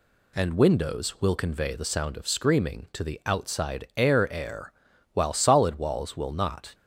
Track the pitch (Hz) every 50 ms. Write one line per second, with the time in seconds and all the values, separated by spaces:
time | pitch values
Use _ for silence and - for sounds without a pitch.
0 | _ _ _ _ _ _ _ 98 92 87 82 90 127 185 175 90 80 82 - 62
1 | - - - - - 98 87 - - 87 78 76 76 69 65 - 73 - - 82
2 | 76 76 69 - - - - - - 135 165 147 92 71 - 58 - - - -
3 | 92 80 107 - _ 107 98 92 - - - - 80 71 67 67 - _ _ -
4 | 120 143 143 123 101 - - 85 - 113 110 - - - _ _ _ _ _ _
5 | _ _ _ - 80 76 - - - 123 131 147 113 85 73 71 78 76 65 62
6 | 73 - - - 73 67 76 85 98 80 64 - - - - _ _